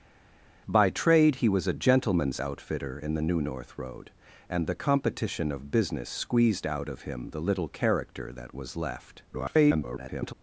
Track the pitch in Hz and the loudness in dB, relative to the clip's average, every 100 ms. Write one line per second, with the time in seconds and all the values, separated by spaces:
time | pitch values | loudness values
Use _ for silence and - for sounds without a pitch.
0 | _ _ _ - - - - 101 101 - | _ _ _ -20 -20 -18 2 4 4 4
1 | 165 165 156 135 113 95 87 71 127 127 | 4 6 6 4 2 2 0 2 4 4
2 | 120 90 69 65 69 69 - 76 71 67 | 4 2 2 -2 -6 -6 -6 -6 -4 -6
3 | 76 78 80 87 71 65 62 - 65 57 | -4 -2 0 0 0 -6 -10 -10 -10 -10
4 | 50 _ - - _ 90 80 90 - 139 | -16 _ -20 -20 _ -4 -2 -2 0 0
5 | 117 - 87 - 76 71 69 117 101 67 | 0 -4 -6 -2 -4 -4 0 0 0 -4
6 | 60 - - 120 120 90 78 73 71 67 | -6 -10 -2 2 4 2 -4 -4 -6 -8
7 | - 65 57 78 85 95 80 - 117 90 | -8 -8 -6 -4 0 0 -2 0 0 0
8 | 65 - 58 62 62 67 65 82 76 62 | -2 -10 -10 -10 -12 -10 -8 -6 -6 -6
9 | - - _ 65 67 156 147 80 67 60 | -14 -20 _ -8 0 4 4 2 -2 -8
10 | 65 69 64 - | -8 -6 -8 -8